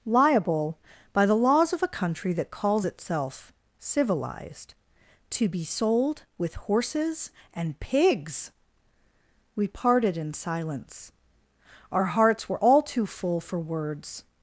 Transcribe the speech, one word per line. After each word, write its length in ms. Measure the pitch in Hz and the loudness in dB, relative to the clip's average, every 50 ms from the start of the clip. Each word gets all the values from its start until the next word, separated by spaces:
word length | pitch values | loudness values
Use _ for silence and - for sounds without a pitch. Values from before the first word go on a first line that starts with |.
| _ | _
Liable, 720 | 220 220 247 277 311 294 214 170 190 160 156 151 156 160 _ _ - - - _ _ _ | 2 4 4 6 6 4 4 2 2 0 0 -2 -4 -6 _ _ -20 -20 -20 _ _ _
by 120 | 202 202 | 2 4
the 100 | 196 214 | 4 4
laws 380 | 220 240 254 277 311 339 320 - | 4 6 4 6 4 4 2 2
of 100 | 339 370 | -2 -2
a 40 | |
country 460 | 349 - - 180 170 165 - - 185 175 | -4 -2 -4 -4 -4 -4 -4 -4 -4 -2
that 180 | 160 143 _ | -2 -4 _
calls 360 | - - - 202 208 214 196 | -8 -2 0 0 2 2 0
itself 680 | 175 - - - - 175 151 135 135 - - - - _ _ _ _ _ _ | -2 -6 -8 -8 -4 -4 -4 -4 -6 -8 -14 -20 -20 _ _ _ _ _ _
civilized, 960 | - - - 285 277 220 180 143 123 123 127 - - - 147 - - - _ _ _ _ _ _ _ _ _ _ _ _ | -10 -4 0 0 2 2 0 -2 -2 -6 -10 -12 -14 -16 -16 -18 -20 -20 _ _ _ _ _ _ _ _ _ _ _ _
to 180 | - - 226 185 | -4 -2 -2 -2
be 160 | 156 175 160 | -2 -4 -6
sold 580 | - - - 220 214 226 233 262 294 302 - - _ _ | -6 -4 -2 0 0 2 2 0 0 -4 -6 -12 _ _
with 180 | - 175 165 - | -6 -6 -6 -6
horses 760 | - - - 202 226 240 - - 302 311 320 320 - - - _ - - _ | -8 -4 0 0 0 0 -2 -4 -2 -2 -2 -4 -6 -10 -12 _ -20 -20 _
and 260 | _ 170 170 160 147 _ | _ -6 -6 -6 -6 _
pigs! 720 | - - - 277 330 381 277 165 143 156 143 - - - _ _ _ _ _ _ _ _ _ _ _ _ _ _ _ _ _ _ _ _ _ | -8 -2 2 4 4 4 2 0 -4 -8 -10 -10 -10 -12 _ _ _ _ _ _ _ _ _ _ _ _ _ _ _ _ _ _ _ _ _
We 120 | 208 208 | -4 -4
parted 500 | 202 - - - 240 247 247 226 202 165 | -4 -4 -2 2 4 4 4 4 2 0
in 160 | 165 156 151 | -2 -6 -6
silence. 800 | 151 - - 175 165 165 160 160 143 123 - - - - - - _ _ _ _ _ _ _ _ _ _ _ - - - - _ | -8 -8 -6 -6 -4 -4 -4 -6 -6 -8 -10 -12 -16 -16 -16 -18 _ _ _ _ _ _ _ _ _ _ _ -20 -20 -20 -16 _
Our 140 | - 190 190 | -2 0 0
hearts 440 | 185 160 220 220 226 220 214 - - | 0 4 6 6 6 6 2 -4 -8
were 100 | 190 | -4
all 260 | - 196 233 269 302 | 2 6 6 6 6
too 240 | 294 - - 254 214 | 4 2 -2 -2 -2
full 340 | - - - - 180 170 170 | -2 -6 -6 -4 -2 -2 -2
for 180 | - - - 175 | -4 -4 -6 -6
words! 680 | 160 156 165 160 151 151 151 147 - - - - _ _ _ _ | -4 -4 -4 -4 -4 -6 -6 -8 -10 -12 -14 -14 _ _ _ _